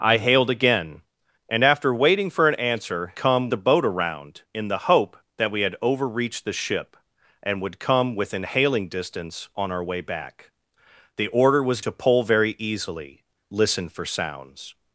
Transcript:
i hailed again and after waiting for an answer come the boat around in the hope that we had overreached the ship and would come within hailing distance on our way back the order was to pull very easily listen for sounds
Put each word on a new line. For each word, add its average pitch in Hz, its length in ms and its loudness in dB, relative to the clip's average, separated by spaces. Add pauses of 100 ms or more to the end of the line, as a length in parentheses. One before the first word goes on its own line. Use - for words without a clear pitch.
i 113 140 6
hailed 123 320 4
again 110 540 0 (440)
and 113 160 0
after 139 300 4
waiting 175 380 0
for 160 180 2
an 147 60 0
answer 107 600 -6
come 127 360 0
the 120 80 -2
boat 131 260 2
around 85 600 -4 (100)
in 107 160 -6
the 98 160 -4
hope 143 320 2 (220)
that 110 120 0
we 104 120 -2
had 92 180 -2
overreached 120 640 -2
the 104 80 -4
ship - 420 -4 (480)
and 98 200 -4
would 92 160 -8
come 127 360 2
within 98 280 -4
hailing 123 480 -2
distance 87 680 -10
on 98 160 -4
our 90 120 -4
way 90 180 -6
back 80 480 -10 (680)
the 104 120 -2
order 135 360 4
was 127 180 0
to 123 100 -4
pull 123 320 4
very 110 340 2
easily 87 680 -8 (260)
listen 101 400 0
for 85 160 -10
sounds 69 680 -8 (180)